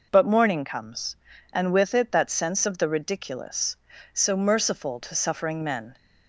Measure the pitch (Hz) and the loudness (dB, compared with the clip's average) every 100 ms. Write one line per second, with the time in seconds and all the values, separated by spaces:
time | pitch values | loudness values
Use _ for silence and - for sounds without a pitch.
0 | _ 196 190 220 226 160 139 127 110 - | _ 4 6 4 4 2 -4 -8 -10 -10
1 | - - _ - _ 185 185 185 196 247 | -10 -12 _ -20 _ -2 2 2 4 2
2 | 240 170 147 - 165 147 214 180 160 156 | 2 2 2 -2 -2 -2 -2 0 0 0
3 | 156 196 - 127 - - - - _ - | -2 -8 -6 -10 -8 -6 -6 -6 _ -20
4 | - - - 190 202 220 220 190 143 123 | -12 -4 0 2 2 2 0 -2 -6 -8
5 | - 165 - 156 160 160 156 127 110 - | -8 -4 -2 -2 -4 -4 -4 -4 -8 -20
6 | _ _ | _ _